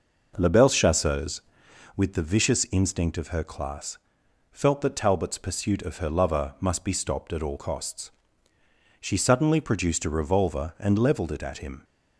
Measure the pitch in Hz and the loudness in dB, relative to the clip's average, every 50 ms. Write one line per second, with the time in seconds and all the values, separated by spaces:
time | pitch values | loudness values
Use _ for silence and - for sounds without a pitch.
0 | _ _ _ _ _ _ - - 87 85 85 110 131 135 - - - 90 82 - | _ _ _ _ _ _ -4 0 2 6 8 8 8 8 6 4 4 4 4 4
1 | - 80 71 71 71 - - - _ _ _ _ _ - - - - - - - | 0 0 0 -2 -4 -6 -10 -12 _ _ _ _ _ -20 -20 -20 -20 -12 -2 -2
2 | 98 95 - 95 80 78 95 110 - - 127 90 - - - 95 95 90 - - | -2 0 0 -4 -2 0 2 2 2 2 2 0 0 0 2 2 2 2 0 -2
3 | 87 82 - 90 80 - - 82 76 - - - 73 69 71 73 - - - - | -2 -2 -2 -4 -6 -4 -4 -6 -4 -6 -8 -8 -8 -8 -8 -10 -12 -14 -14 -16
4 | _ _ _ _ _ _ _ _ _ _ _ - - 143 143 143 - - - - | _ _ _ _ _ _ _ _ _ _ _ 0 2 2 2 2 -2 -4 -4 0
5 | - 104 95 85 92 87 - - - 95 - - - 107 101 90 - 87 - - | 2 2 2 2 0 -6 -6 -8 -8 -8 -6 -4 -2 -2 -2 -2 -2 -8 -6 -4
6 | 87 76 76 87 92 85 80 73 71 67 - _ 98 92 85 - - 101 92 - | -4 -2 2 2 2 2 2 -2 -2 -4 -6 _ -2 -2 -2 -2 -4 -4 -4 -4
7 | - - 71 71 - - 87 78 78 73 71 - - 92 78 67 - - - - | -4 -4 -4 -4 -4 -6 -6 -4 -4 -6 -6 -6 -6 -6 -6 -6 -8 -10 -10 -12
8 | - - _ _ _ _ _ _ _ _ _ _ _ _ _ _ _ _ _ _ | -16 -18 _ _ _ _ _ _ _ _ _ _ _ _ _ _ _ _ _ _
9 | - - 107 92 - - 127 127 156 156 160 160 - - 117 92 90 85 78 - | -6 -2 -2 0 4 4 4 4 4 2 2 2 2 0 -2 0 0 0 0 0
10 | - 80 73 80 78 73 95 101 98 85 76 69 71 82 - _ 104 101 101 104 | -2 -2 -2 -2 0 2 2 2 2 0 -2 -4 -6 -6 -10 _ 0 2 2 4
11 | 120 135 151 - 92 82 90 82 73 69 67 - - 73 65 - - _ _ _ | 4 2 2 0 -2 -6 -6 -6 -8 -10 -10 -10 -12 -12 -12 -14 -18 _ _ _
12 | _ _ _ | _ _ _